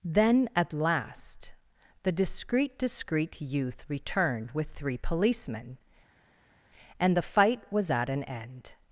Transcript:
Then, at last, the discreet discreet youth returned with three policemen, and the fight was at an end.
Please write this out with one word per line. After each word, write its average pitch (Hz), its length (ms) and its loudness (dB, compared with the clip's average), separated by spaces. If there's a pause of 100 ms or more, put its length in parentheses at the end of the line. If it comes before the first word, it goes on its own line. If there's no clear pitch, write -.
Then, 220 520 4
at 175 180 2
last, 151 800 -4 (500)
the 190 80 2
discreet 240 680 0
discreet 160 600 -2
youth 135 480 -4
returned 139 640 -2
with 151 200 -4
three 139 260 -6
policemen, 127 800 -2 (1200)
and 180 160 4
the 170 60 4
fight 226 400 4 (100)
was 202 180 0
at 127 200 2
an 139 140 -2
end. 123 500 -12 (180)